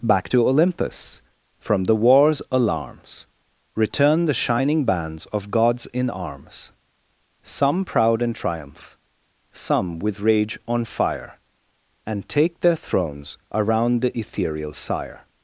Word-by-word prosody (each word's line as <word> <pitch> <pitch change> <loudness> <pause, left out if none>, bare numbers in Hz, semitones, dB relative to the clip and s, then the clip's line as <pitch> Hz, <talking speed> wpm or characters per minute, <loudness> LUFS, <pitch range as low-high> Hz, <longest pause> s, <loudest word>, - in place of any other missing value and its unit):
Back 105 -5 +2
to 125 -2 +4
Olympus, 160 +7 0 0.4
from 95 -3 0
the 110 - +4
war's 135 +7 +5
alarms, 110 - -2 0.5
Return 145 +9 +3
the 150 - +2
shining 135 +5 +1
bands 80 -5 -2
of 100 -1 -5
gods 120 +1 +2
in 125 0 -2
arms; 90 - -8 0.7
Some 145 +7 +1
proud 115 -5 +2
in 120 -1 0
triumph, 80 -9 -7 0.5
some 85 -2 -1
with 105 0 -3
rage 110 0 +2
on 120 0 0
fire; - - -4 0.6
And 100 -3 -6
take 165 +4 +1
their 175 -1 +4
thrones 75 - -4
around 115 +3 +1
the 125 -1 -1
ethereal 75 -8 -4
sire. - - -5
115 Hz, 125 wpm, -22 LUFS, 95-130 Hz, 0.7 s, war's